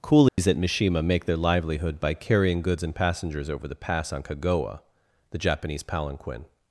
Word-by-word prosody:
Coolies 130 -10 +6
at 95 - +5
Mishima 90 -1 +1
make 90 0 +1
their 85 - +1
livelihood 80 -2 0
by 75 0 -1
carrying 90 -2 +2
goods 90 -2 -1
and 85 -1 -5
passengers 85 -5 -2
over 70 -3 -6
the - - -10
pass - - -3
on 70 - -6
kagoa 85 +4 -2 0.5
(the - - -7
Japanese 75 -2 -2
palanquin). 70 -3 -7
85 Hz, 170 wpm, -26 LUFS, 75-90 Hz, 0.5 s, Coolies